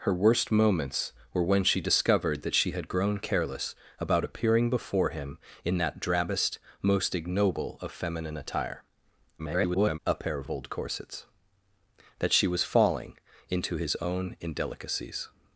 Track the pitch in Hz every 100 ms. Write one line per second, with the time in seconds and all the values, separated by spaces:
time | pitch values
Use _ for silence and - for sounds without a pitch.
0 | - 90 104 120 - 107 110 87 69 -
1 | - - - 90 87 98 92 98 87 -
2 | - 104 82 73 - - 92 85 - 92
3 | 101 101 - 95 78 67 - - - -
4 | 87 85 80 - 113 117 120 123 - 95
5 | 85 76 71 - - - - 92 80 -
6 | - 87 87 95 - - - - 101 98
7 | - 90 82 92 101 78 69 - 82 -
8 | 87 82 80 78 - 78 60 - _ _
9 | _ _ _ _ 76 85 92 90 104 78
10 | - 87 85 73 71 71 - - 73 -
11 | - - - _ _ _ _ _ _ _
12 | - _ 87 - 92 87 - 120 101 71
13 | 53 - _ - _ 90 - 82 82 -
14 | 87 92 92 - 85 78 73 60 - -
15 | 58 - - _ _